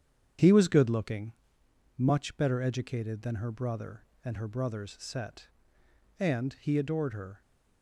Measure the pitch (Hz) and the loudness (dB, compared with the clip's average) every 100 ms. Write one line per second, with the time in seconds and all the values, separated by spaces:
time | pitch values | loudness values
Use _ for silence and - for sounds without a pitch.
0 | _ _ _ - 170 208 180 156 120 113 | _ _ _ 6 8 8 8 4 4 0
1 | - 107 107 - _ _ _ _ _ - | -4 -8 -10 -14 _ _ _ _ _ 0
2 | 127 143 - - 143 127 127 123 123 120 | 2 2 -2 -2 -2 0 -2 -4 -6 -6
3 | 110 107 120 113 120 110 123 113 104 110 | -6 -6 -6 -6 -6 -6 -6 -6 -10 -14
4 | _ _ 127 104 110 120 131 107 101 - | _ _ -10 -8 -6 -4 -4 -4 -10 -12
5 | - 131 104 - - _ _ _ _ _ | -10 -8 -10 -14 -20 _ _ _ _ _
6 | _ _ 190 120 131 - - 147 143 160 | _ _ 0 0 -2 -4 -2 0 0 -2
7 | 143 107 95 98 _ _ _ _ | -4 -6 -12 -16 _ _ _ _